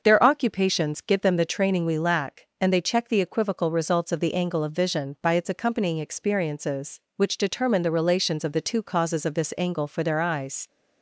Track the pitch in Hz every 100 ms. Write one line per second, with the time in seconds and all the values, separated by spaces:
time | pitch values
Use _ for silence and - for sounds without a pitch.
0 | 220 214 262 294 233 - 190 - 151 151
1 | - 196 - 175 165 - 196 185 165 156
2 | 170 170 135 - _ _ 190 180 - 233
3 | 233 214 180 - 208 185 165 165 160 175
4 | 170 160 165 180 175 170 151 156 180 156
5 | 139 143 170 170 - 180 233 233 185 160
6 | 151 - 208 202 160 147 160 139 143 -
7 | _ - 196 - 196 - 254 196 170 165
8 | 170 180 - 156 151 160 - 226 - 180
9 | 165 160 160 151 156 - 180 170 147 -
10 | 160 156 170 151 135 - - _ _ _